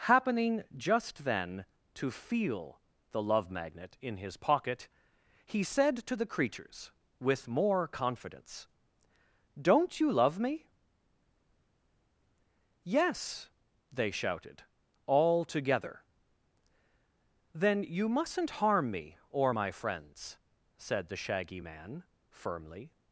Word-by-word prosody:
Happening 235 -3 +5
just 205 - 0
then 95 -6 -2 0.3
to 135 - -4
feel 215 - -4 0.3
the 110 - -2
Love 105 -3 +2
Magnet 85 0 -10
in 120 -6 -7
his 95 -1 -9
pocket, 135 -5 0 0.6
he 210 - -1
said 275 - +3
to 255 - -1
the 230 - -1
creatures, 140 - -4 0.3
with 135 +1 +1
more 180 - +2
confidence: 125 -4 -6 0.9
"Don't 295 - +4
you 305 -4 +4
love 160 0 +5
me?" 275 +7 -2 2.2
"Yes!" 340 +5 0 0.4
they - - -1
shouted, - - -4 0.4
all 170 +5 +5
together. 135 -7 -1 1.5
"Then 200 +4 +3
you 195 +5 -2
mustn't 315 - -1
harm 200 - +4
me, 80 -3 -8
or 135 -2 +2
my 100 -4 -1
friends," 75 -6 -7 0.4
said - - -4
the - - -7
shaggy 90 -1 -4
man, 85 - -13 0.3
firmly. 85 - -10
140 Hz, 105 wpm, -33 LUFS, -, 2.2 s, Happening